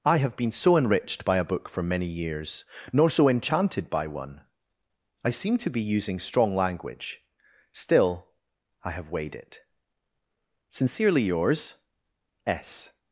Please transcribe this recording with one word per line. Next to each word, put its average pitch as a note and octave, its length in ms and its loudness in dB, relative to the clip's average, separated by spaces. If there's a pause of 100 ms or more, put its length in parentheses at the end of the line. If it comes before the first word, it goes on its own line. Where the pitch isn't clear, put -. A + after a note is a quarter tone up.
I D#3+ 140 4
have C3+ 180 0
been A#2 160 -2
so F3 260 4
enriched G#2+ 500 0
by F#2 140 2
a F2 60 0
book - 240 -4
for F2 140 -6
many F2+ 220 -2
years, E2 580 -6 (300)
nor D#3 160 4
so D#3 240 6
enchanted B2+ 580 0
by D#2 180 -4
one. C#2+ 360 -12 (840)
I A#2+ 60 2
seem G#3 280 0
to F3+ 120 -4
be A#2+ 100 -2
using G#2 400 -2
strong A2 340 0
language; F2+ 680 -4 (500)
still, F#2 540 2 (580)
I F2+ 80 -6
have D#2+ 200 -10
weighed D#2 240 -6
it. - 260 -18 (1080)
Sincerely E3+ 500 2
yours, F#2+ 540 0 (720)
S. - 460 -2 (180)